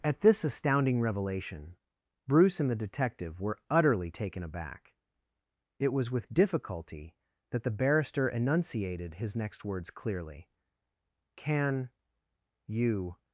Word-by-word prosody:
At 150 -3 0
this 215 -2 +8
astounding 135 -3 +3
revelation 95 -7 -4 0.5
Bruce 175 +7 +6
and 140 -4 +1
the - - 0
detective 110 - -4
were 105 +2 -4
utterly 140 - +4
taken 95 +1 -6
aback. 85 -4 -10 0.8
It 135 -1 +1
was 130 -3 0
with 125 -2 -4
difficulty 85 - -1 0.4
that 120 -2 -3
the 125 - -1
barrister 135 +3 +2
enunciated 115 - -1
his 105 +2 -4
next 110 -2 -5
words 95 -4 -5
clearly. 85 -7 -8 0.9
"Can 140 -4 -1 0.7
you 110 -5 -2
115 Hz, 115 wpm, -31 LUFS, 90-140 Hz, 0.9 s, this